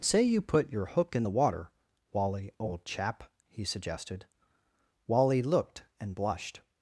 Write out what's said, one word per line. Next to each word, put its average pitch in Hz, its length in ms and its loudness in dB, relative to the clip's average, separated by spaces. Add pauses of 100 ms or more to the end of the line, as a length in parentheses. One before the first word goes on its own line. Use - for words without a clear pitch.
"Say 220 200 4
you 233 180 4
put 151 320 2
your 101 140 -2
hook - 280 0
in 117 100 2
the 107 80 2
water, 98 420 0 (400)
Wally, 98 480 -2
old 90 240 -4
chap," - 400 -6 (240)
he 107 160 -8
suggested. 92 600 -8 (840)
Wally 131 340 4
looked 147 400 0 (160)
and 101 160 -8
blushed. - 460 -4 (220)